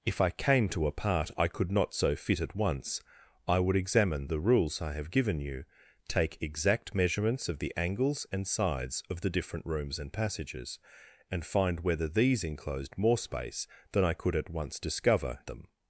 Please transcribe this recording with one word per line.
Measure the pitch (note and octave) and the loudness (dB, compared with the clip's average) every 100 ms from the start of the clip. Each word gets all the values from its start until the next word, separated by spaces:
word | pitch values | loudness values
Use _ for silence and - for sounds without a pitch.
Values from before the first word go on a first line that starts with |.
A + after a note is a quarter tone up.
If | - - | -2 2
I | F2+ | 0
came | - - C3 G2+ | 2 2 4 4
to | - D2+ | 2 0
a | |
part | - G#2 F2 D2 - | 0 0 2 0 0
I | E2+ | -2
could | - F2+ | 0 0
not | G2+ E2 | 2 0
so | - D#2+ | 0 0
fit | D2 - F2 | 0 0 0
at | D#2 | 0
once, | G2 G2+ C#2 - - _ - - _ - | 0 0 0 -6 -10 _ -20 -20 _ 0
I | F2+ | 2
would | F#2 | 4
examine | F#2+ F#2+ A#2 G2+ D2 C#2 | 2 4 4 4 0 -2
the | D#2 | 0
rules | F#2 B2 D#2 - | 4 4 4 -2
I | D#2+ | -4
have | D2 D2+ | -4 -2
given | C3 A#2 D#2+ | 0 0 -2
you, | C#2+ C2+ - _ - _ - | -4 -8 -10 _ -20 _ -2
take | F#2+ E2 - | 0 0 -2
exact | D#2 D2 F#2+ A2+ - | -8 0 2 2 0
measurements | F#2+ F2+ - G#2+ C3 - | 0 2 2 0 -2 -4
of | D2+ | -4
the | - - | -4 -2
angles | F2 G2+ C3+ D3 - | -2 0 0 -2 -4
and | G2 | -4
sides | G2 - F#2+ C#2 B1+ - - | -2 0 0 0 -4 -6 -6
of | E2+ | -2
the | G2 | 0
different | F2 - E2+ | 0 -2 -6
rooms | - D#2 C#2+ C#2+ | -2 -2 -2 -6
and | D2 | -6
passages, | G2+ A2 - D2 C2+ A#1+ - - - - - _ | -2 -2 -4 -8 -10 -12 -14 -18 -20 -20 -20 _
and | F2+ | -6
find | - G2+ F#2+ E2+ | 0 2 4 2
whether | F2 D#2+ D#2 | 0 0 0
these | F#2 C3 A#2+ | 2 2 2
enclosed | F2 D2 - C#2 C2+ - | -2 -6 -6 -6 -6 0
more | A2 A#2+ | 2 2
space | - B1 A#1+ - - - _ | 0 -6 -6 -8 -12 -16 _
than | G2+ | 2
I | F2 | 2
could | E2 F#2 | 2 0
at | D#2+ D2 | 0 -2
once | D#2+ C#2+ - | -6 -6 -6
discover | E2 - A#2+ G#2 C2+ A#1 - | -6 0 2 2 0 -6 -10
them. | A#1 - _ | -12 -14 _